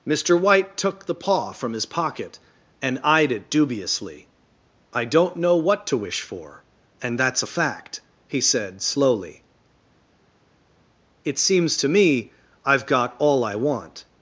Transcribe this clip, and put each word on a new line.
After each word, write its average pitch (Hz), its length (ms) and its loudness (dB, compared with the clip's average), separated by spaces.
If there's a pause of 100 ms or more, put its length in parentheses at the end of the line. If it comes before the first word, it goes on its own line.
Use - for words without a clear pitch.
Mister 151 300 2
White 190 420 2
took 190 320 -4
the 170 80 -2
paw 147 360 -2
from 113 220 -6
his 110 120 -6
pocket 143 540 -6 (420)
and 127 220 -2
eyed 151 300 4
it 101 180 -8
dubiously. 107 760 -2 (640)
"I 120 100 -2
don't 170 320 2
know 175 220 2
what 196 300 0
to 135 100 0
wish 98 240 -6
for, 80 420 -14 (380)
and 120 180 -4
that's 131 240 0
a 113 60 -6
fact," 131 560 -6 (240)
he 139 140 -4
said, 98 420 -2
slowly. 117 600 0 (1800)
"It 143 160 -4
seems 175 380 2
to 139 100 0
me 156 440 2 (320)
I've 135 220 2
got 123 320 0
all 143 240 4
I 104 140 -2
want." 110 480 -4 (160)